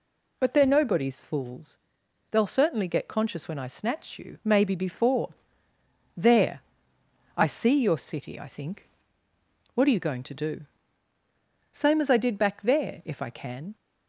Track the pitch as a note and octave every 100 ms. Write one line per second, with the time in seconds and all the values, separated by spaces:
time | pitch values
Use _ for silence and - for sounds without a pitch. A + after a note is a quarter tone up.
0 | _ _ _ _ B3+ D4 C4+ C#4 C4 F3
1 | C3+ - - D3+ B2 B2+ D#3 - _ _
2 | _ _ _ A3 G#3 - D#4+ B3 F#3 E3
3 | - - A3 E3 - D3 B2+ - G#3+ D4+
4 | - - - D3 G#3+ G#3 G3 F3+ F#3 -
5 | A#3+ C4+ - - _ _ _ _ _ _
6 | _ - G#3 A#3 E3 - _ _ _ _
7 | _ _ _ - D#3+ - A3+ C#4+ A3+ D#3+
8 | - D3+ - - C#3 - C#3+ G3+ _ _
9 | _ _ _ _ _ _ _ - C#4+ G#3
10 | D#3+ B2 B2+ C3+ D#3 D3+ D3+ _ _ _
11 | _ _ _ _ _ _ _ - D4 D#4
12 | C#4+ A#3+ A#3+ G3+ G3+ - G#3 D4+ G#3 E3
13 | - C#3+ A#2+ - C3 B2+ E3+ G#3+ _ _